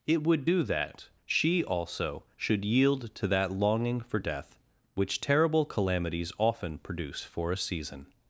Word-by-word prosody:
It 160 0 +3
would 160 -3 +3
do 175 +2 +3
that 105 - -3 0.2
she 170 +2 +3
also 85 -2 -3
should 105 -2 0
yield 130 +2 +3
to 100 - -2
that 95 -1 +2
longing 110 +5 +1
for 115 -2 -3
death 95 - -6 0.4
which 100 0 0
terrible 155 +1 +4
calamities 85 - -1
often 110 -9 0
produce 85 -6 -7
for 85 +1 -4
a 95 - -1
season. 75 -7 -4
105 Hz, 150 wpm, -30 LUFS, 90-140 Hz, 0.4 s, terrible